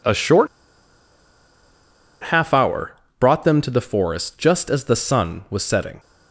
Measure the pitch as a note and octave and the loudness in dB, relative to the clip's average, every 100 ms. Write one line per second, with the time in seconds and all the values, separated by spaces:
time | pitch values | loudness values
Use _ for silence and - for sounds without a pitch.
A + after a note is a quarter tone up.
0 | - G#2 - E3+ D4+ _ _ _ _ _ | -2 -2 2 2 2 _ _ _ _ _
1 | _ _ _ _ _ _ _ _ _ _ | _ _ _ _ _ _ _ _ _ _
2 | _ _ - E3 - C3+ G#2+ - - - | _ _ -2 -2 2 2 2 -2 -10 -16
3 | _ _ B2+ D#3 E3 D3+ C#3+ B2 - G#2 | _ _ 2 4 2 2 2 -4 -2 -2
4 | F2 E2 - _ D#3 F3 - C#3 - A2+ | -2 -4 -8 _ 0 0 -2 -4 0 -2
5 | - C3 E2+ E2+ - G2+ - G2+ - - | 0 -2 -2 -8 -8 -8 -2 -4 -4 -16
6 | _ _ _ | _ _ _